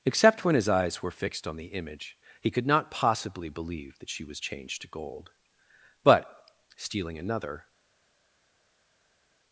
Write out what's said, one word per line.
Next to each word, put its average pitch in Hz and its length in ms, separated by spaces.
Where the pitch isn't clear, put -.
Except 220 380
when 170 120
his 104 140
eyes 92 340
were 90 80
fixed - 360
on 80 100
the 80 100
image, 80 500
he 113 100
could 123 140
not 147 260
possibly 95 580
believe 78 500
that - 100
she - 140
was 73 160
changed - 440
to - 60
gold. 76 440
But, - 460
stealing 85 420
another 87 480